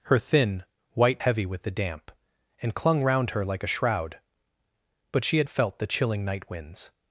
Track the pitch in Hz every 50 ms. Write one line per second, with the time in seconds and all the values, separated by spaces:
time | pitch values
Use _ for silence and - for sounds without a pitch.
0 | _ - 135 120 - - - 151 127 104 95 92 - _ _ _ _ _ _ 113
1 | 120 123 135 - - 127 117 110 98 92 95 90 - 107 95 107 98 87 80 76
2 | _ - - _ _ _ _ _ _ _ _ _ - 117 - - - 160 165 151
3 | 135 135 131 131 127 113 - 110 98 95 98 92 - - - - 131 120 110 90
4 | 82 80 - - _ _ _ _ _ _ _ _ _ _ _ _ _ _ _ _
5 | _ _ - 135 113 - - 156 147 - - - 123 104 - - 113 - - -
6 | 135 113 107 104 101 98 98 98 - _ 90 85 76 76 82 - - - _ _
7 | _ _